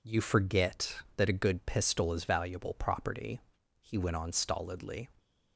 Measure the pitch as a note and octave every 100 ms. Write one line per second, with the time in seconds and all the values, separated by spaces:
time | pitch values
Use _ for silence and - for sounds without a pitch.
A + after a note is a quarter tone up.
0 | A#2 A2 - A2+ F#2+ G2 F2+ - - -
1 | - - G#2 F#2+ G#2 F#2 - A2 - -
2 | E2+ E2+ - E2+ F2 F2+ F#2 - - -
3 | - - A2 A#2+ _ _ _ _ - G#2
4 | F2+ E2 E2 - - E2 F2 F#2 - G#2+
5 | B2 _ _ _ _